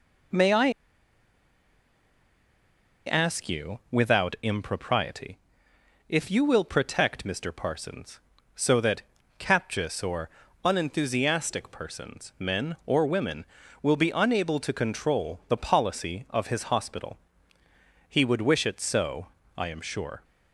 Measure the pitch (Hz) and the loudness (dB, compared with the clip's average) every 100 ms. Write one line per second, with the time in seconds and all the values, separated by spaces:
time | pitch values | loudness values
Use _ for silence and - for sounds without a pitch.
0 | _ _ _ 180 190 214 262 - _ _ | _ _ _ 4 6 6 4 0 _ _
1 | _ _ _ _ _ _ _ _ _ _ | _ _ _ _ _ _ _ _ _ _
2 | _ _ _ _ _ _ _ _ _ _ | _ _ _ _ _ _ _ _ _ _
3 | - 156 165 - - 80 76 107 _ 120 | 0 2 2 -2 -4 -6 -6 -12 _ 2
4 | 113 110 90 - 113 104 - 98 - 117 | 6 4 4 -2 -2 -2 -4 -6 0 0
5 | 76 - - - _ _ _ _ _ _ | 0 -8 -16 -18 _ _ _ _ _ _
6 | _ 156 - 202 294 233 170 147 - - | _ -2 0 0 4 2 2 0 0 0
7 | 143 - 101 90 90 - 87 80 - - | 0 -2 -8 -6 -8 -6 -6 -6 -12 -14
8 | - - _ _ _ - - 123 110 98 | -18 -20 _ _ _ -6 2 4 4 0
9 | _ _ _ _ - 185 - - 82 - | _ _ _ _ 2 2 4 -6 -4 -4
10 | 95 87 80 - _ _ 175 190 151 160 | -4 -4 -6 -14 _ _ 0 0 -2 -2
11 | 143 123 139 165 - 92 - - 80 - | -2 0 0 0 -4 -8 -10 -14 -14 -12
12 | - - - _ 92 95 147 165 - 139 | -14 -16 -20 _ -2 -2 -4 -8 -2 0
13 | 147 190 113 76 - - - - 143 147 | 2 0 -4 -8 -14 -20 -20 -4 0 2
14 | 165 160 220 226 170 151 139 - 113 107 | 2 2 2 2 0 -2 -2 -2 -2 0
15 | 151 131 80 90 _ 117 - 170 107 - | 0 0 -2 -8 _ -2 4 2 2 -4
16 | 85 90 - 117 - 117 - 113 - - | -8 -8 -4 -4 -2 -6 0 -2 -2 -10
17 | - - _ _ _ _ _ _ _ _ | -10 -14 _ _ _ _ _ _ _ _
18 | _ 151 127 117 110 156 113 - - 117 | _ 2 4 4 4 2 2 -4 0 0
19 | 80 67 90 _ _ - 87 80 - - | 0 -4 -12 _ _ -8 -6 -6 -8 -6
20 | 76 - _ _ _ | -8 -10 _ _ _